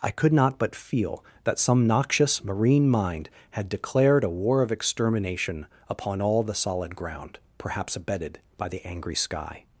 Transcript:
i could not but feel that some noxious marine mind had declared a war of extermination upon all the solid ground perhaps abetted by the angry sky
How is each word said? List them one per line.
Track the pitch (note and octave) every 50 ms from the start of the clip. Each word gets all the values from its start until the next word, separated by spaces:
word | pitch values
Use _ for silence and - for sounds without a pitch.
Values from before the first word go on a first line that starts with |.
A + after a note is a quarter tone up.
| -
i | C3+
could | - - - D#3 D#3
not | D3+ C3 C3+ C3
but | - A#2 G#2 -
feel | - - - - A#2+ G2+ E2 - - _ - _ - _
that | - - -
some | - - B2 B2+ A#2+
noxious | A2+ A2 B2 C#3 - - - D3 C#3 - - -
marine | G2+ G2 G2+ A2 A#2+ C#3 C#3+ C#3+ C3+
mind | B2 A2 G2 F2+ E2+ D#2+ D#2+ - _ - - _
had | - A2 G2+ F#2
declared | G2+ F#2+ - - - C3 C3+ C#3 C#3+ C#3+ A#2+
a | F2+
war | E2+ F2+ G2 A2+ C3 C3+
of | B2+ A2
extermination | A2+ G2+ - - - - A#2 A2+ A2+ A2 G2 F#2 F2+ F2 - - F2 D#2 D2+ - _ _ _ _
upon | - - - G2+ G2 F#2+
all | G2+ G#2 A2 A2+ A2+
the | G#2 G2+
solid | - - G#2 F#2 F2+ F2+ E2 -
ground | - F2 E2 D#2 D2 C#2+ D2 - - _ _ _
perhaps | _ - - - G#2 F#2+ - -
abetted | G2 E2+ - G2+ F2+ E2 D2 - - _ _ _
by | - -
the | F2 F#2 F#2 -
angry | F2+ F2+ E2+ D#2+ F2 D#2
sky | - - - D#2+ D#2 D#2 D#2 - - _ _ _ _